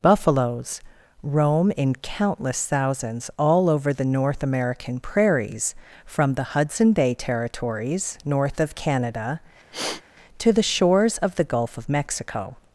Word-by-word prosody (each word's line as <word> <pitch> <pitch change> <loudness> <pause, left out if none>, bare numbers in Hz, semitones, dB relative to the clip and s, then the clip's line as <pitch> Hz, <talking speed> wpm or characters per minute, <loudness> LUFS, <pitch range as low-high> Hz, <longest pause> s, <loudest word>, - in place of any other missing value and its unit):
Buffaloes 145 -11 +3 0.4
roam 150 +5 +3
in 135 -2 +1
countless 135 - -2
thousands 135 -4 -2
all 165 +4 +4
over 145 -2 +2
the 135 - -3
North 135 +1 0
American 125 -2 -3
prairies, 180 - +1 0.3
from 145 -3 +1
the 135 - -3
Hudson 150 - +3
Bay 130 - +3
Territories, 120 - -4
north 140 0 -1
of 155 -1 0
Canada, 130 0 -3 1.0
to 230 -1 +4
the 225 - +5
shores 195 +3 +4
of 200 -4 -2
the 175 - +2
Gulf 120 -4 -3
of 115 +3 -11
Mexico. 145 0 -3
140 Hz, 125 wpm, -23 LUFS, 125-165 Hz, 1.0 s, the